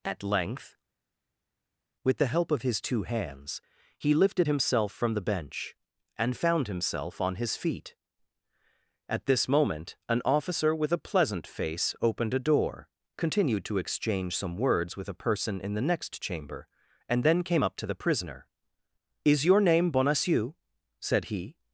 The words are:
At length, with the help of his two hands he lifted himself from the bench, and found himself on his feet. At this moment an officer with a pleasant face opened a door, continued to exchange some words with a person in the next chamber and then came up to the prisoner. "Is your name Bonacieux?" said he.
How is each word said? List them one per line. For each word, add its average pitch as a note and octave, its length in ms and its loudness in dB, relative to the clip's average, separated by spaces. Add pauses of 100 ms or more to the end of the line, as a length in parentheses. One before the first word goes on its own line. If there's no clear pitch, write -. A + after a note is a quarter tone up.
At F#2+ 200 -6
length, G2 520 -2 (1300)
with B2+ 120 2
the B2+ 160 2
help E3 200 0
of C#3 100 0
his B2 180 0
two A#2 240 -2
hands D2 560 -6 (380)
he D3 180 2
lifted F3 320 4
himself C3 480 2
from A2+ 220 0
the G2 120 -2
bench, E2+ 480 -4 (400)
and A#2+ 220 -2
found E3 320 2
himself F2 520 -4
on F#2 140 0
his A2+ 220 -4
feet. - 400 -6 (1120)
At A2+ 160 -4
this B2+ 240 2
moment A2 480 0 (100)
an A#2 180 0
officer D#3 480 0
with D3+ 200 0
a E3 120 -4
pleasant G#2 400 0
face - 560 -4
opened A2+ 320 0
a B2+ 60 0
door, B2 500 0 (280)
continued D3+ 480 0
to G#2 120 -2
exchange F#2 600 -2
some F2 240 -4
words F#2+ 360 0
with F#2+ 140 -8
a F#2 120 -10
person G#2 380 -2
in G2+ 140 -4
the G#2+ 80 -2
next - 400 -4
chamber D2 460 -8 (420)
and B2 140 2
then E3 180 4
came E3+ 220 2
up G2 160 0
to - 80 -6
the F#2 100 -4
prisoner. E2+ 540 -4 (760)
"Is C#3+ 200 4
your F#3+ 160 6
name F3 300 4
Bonacieux?" C3+ 640 2 (440)
said G#2 260 0
he. G2+ 340 -6 (140)